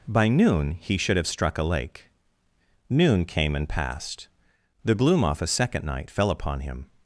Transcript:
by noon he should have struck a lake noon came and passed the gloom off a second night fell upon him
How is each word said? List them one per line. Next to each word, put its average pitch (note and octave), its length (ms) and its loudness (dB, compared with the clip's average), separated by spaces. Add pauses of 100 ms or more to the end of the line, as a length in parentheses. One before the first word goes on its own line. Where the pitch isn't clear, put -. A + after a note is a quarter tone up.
by A2 200 2
noon A2 520 2
he - 180 0
should F2+ 200 0
have E2+ 100 0
struck - 300 -2
a D#2+ 60 -2
lake D#2 460 -4 (800)
noon B2 360 4
came D2+ 300 0
and D2 120 -2
passed - 600 -8 (560)
the A2 120 2
gloom C#3+ 280 2
off D2+ 180 -2
a F2 60 -4
second E2+ 380 -4
night C#2+ 240 -6
fell G2+ 200 0
upon C#2+ 320 -4
him C2+ 260 -10 (180)